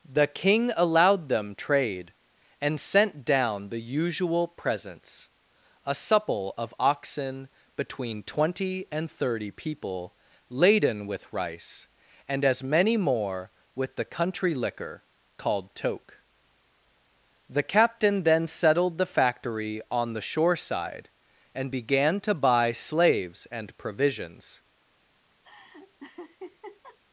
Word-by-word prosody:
The 145 Hz, -1 st, +2 dB
king 210 Hz, +10 st, +2 dB
allowed 170 Hz, 0 st, +4 dB
them 105 Hz, -4 st, -2 dB
trade, 105 Hz, -11 st, -1 dB, 0.5 s
and 145 Hz, +1 st, 0 dB
sent 200 Hz, -, +4 dB
down 115 Hz, -8 st, +1 dB
the 115 Hz, -, -6 dB
usual 170 Hz, +7 st, -1 dB
presents, 170 Hz, -, -6 dB, 0.6 s
a 140 Hz, 0 st, -1 dB
supple 140 Hz, -, +2 dB
of 115 Hz, 0 st, -6 dB
oxen 135 Hz, -2 st, 0 dB, 0.3 s
between 120 Hz, -6 st, -6 dB
twenty 185 Hz, +4 st, -2 dB
and 155 Hz, +2 st, -4 dB
thirty 110 Hz, -7 st, -4 dB
people 95 Hz, -, -8 dB, 0.3 s
laden 125 Hz, -, +3 dB
with 100 Hz, -, -8 dB
rice, 85 Hz, -2 st, -5 dB, 0.4 s
and 140 Hz, 0 st, -3 dB
as 130 Hz, -1 st, +3 dB
many 175 Hz, +12 st, +3 dB
more 105 Hz, -, -2 dB, 0.2 s
with 130 Hz, 0 st, -5 dB
the -, -, -3 dB
country 180 Hz, +1 st, -1 dB
liquor, 125 Hz, -5 st, -6 dB, 0.3 s
called 100 Hz, -1 st, -3 dB
toke. -, -, -5 dB, 1.3 s
The 145 Hz, +1 st, 0 dB
captain 210 Hz, -1 st, +3 dB
then 165 Hz, 0 st, +4 dB
settled 165 Hz, +2 st, +4 dB
the 185 Hz, -, +2 dB
factory 110 Hz, -8 st, -1 dB
on 120 Hz, -1 st, -2 dB
the 110 Hz, -, -6 dB
shore 165 Hz, -, +2 dB
side, -, -, -3 dB, 0.4 s
and 130 Hz, 0 st, -6 dB
began 135 Hz, -, +1 dB
to 210 Hz, -, +1 dB
buy 120 Hz, -6 st, +3 dB
slaves 120 Hz, -, +3 dB
and 110 Hz, -4 st, -9 dB
provisions. 140 Hz, +7 st, -3 dB
140 Hz, 110 wpm, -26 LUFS, 115-170 Hz, 1.3 s, allowed